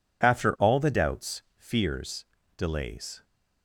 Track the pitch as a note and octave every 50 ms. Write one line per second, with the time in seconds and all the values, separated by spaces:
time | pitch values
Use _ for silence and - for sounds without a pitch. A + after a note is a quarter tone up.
0 | _ _ _ _ - B2 A#2+ - - A2 - _ G2+ G#2 B2 C#3 C#3+ D3+ A#2 G#2+
1 | D#2+ C#2+ C2 - - - - - _ _ _ _ _ - - A#2 G2 D#2+ C#2 C2
2 | D2 - - - - _ _ _ _ _ _ - F2+ E2 D#2 D2+ C2+ A1+ A1 -
3 | - - - - _ _ _ _ _ _ _ _